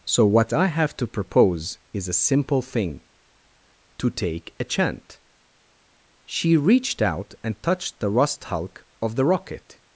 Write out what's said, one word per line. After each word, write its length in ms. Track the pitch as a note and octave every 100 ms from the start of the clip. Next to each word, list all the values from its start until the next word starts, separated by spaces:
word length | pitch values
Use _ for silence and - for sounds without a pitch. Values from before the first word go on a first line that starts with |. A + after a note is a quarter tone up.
So 200 | - -
what 280 | G#2 A2 A2
I 140 | B2+ F#3
have 280 | D3+ D#3 -
to 100 | A#2
propose 720 | - F#2+ C3 G2+ E2+ E2 - _
is 140 | G2+ F2+
a 60 |
simple 480 | - - C#3 C3+ C3+
thing 400 | - A#2+ F#2 C#2 _ _ _ _ _ _ _ _ _ -
to 120 | B2
take 460 | - F#2 E2 - _
a 40 |
chant." 560 | - - D#3+ C2+ - - _ _ _ _ _ _ _ _ _ _
She 300 | - - E3
reached 460 | E3 D3 B3 B3 -
out 340 | G#2 D#2 - -
and 180 | A2+ G#2
touched 380 | - F#3 - _
the 100 | G#2
rust 360 | A2 C#3+ -
hulk 400 | - F2 F2+ - _ _
of 140 | A2+
the 100 | A#2
rocket. 540 | C#3 F#3 - D2+ _ - _